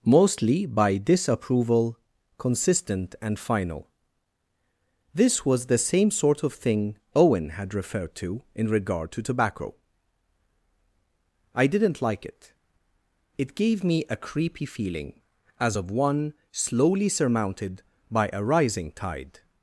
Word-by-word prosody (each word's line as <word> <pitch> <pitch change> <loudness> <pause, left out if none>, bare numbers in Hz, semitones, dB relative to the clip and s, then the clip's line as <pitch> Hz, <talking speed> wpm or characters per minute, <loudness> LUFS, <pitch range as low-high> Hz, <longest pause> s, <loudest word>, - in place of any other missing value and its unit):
"Mostly 185 - +5
by 105 - +2
disapproval, 120 - +2 0.4
consistent 125 - 0
and 105 -1 -3
final." 90 - -3 1.3
This 235 +1 +4
was 125 -2 +1
the 120 - +4
same 180 - +4
sort 150 -8 +2
of 150 -4 -2
thing 105 -3 -1 0.2
Owen 90 - +5
had 100 +5 -9
referred 95 -4 -6
to 95 +5 -7
in 110 +1 -1
regard 95 -7 -2
to 115 - -7
tobacco. 115 -2 -2 1.8
I 125 +2 +5
didn't 205 -3 +1
like 110 -5 -2
it. - - -18 0.9
It 140 0 -4
gave 215 -1 +1
me 165 -4 +1
a - - -2
creepy 160 -1 -4
feeling, 85 - -8 0.4
as 115 -3 0
of 95 -1 -5
one 145 +4 0 0.2
slowly 170 +12 +2
surmounted 110 - -1 0.3
by 110 -2 +1
a 100 +1 -5
rising 115 - +1
tide. - - -10
120 Hz, 120 wpm, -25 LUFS, 105-150 Hz, 1.8 s, Mostly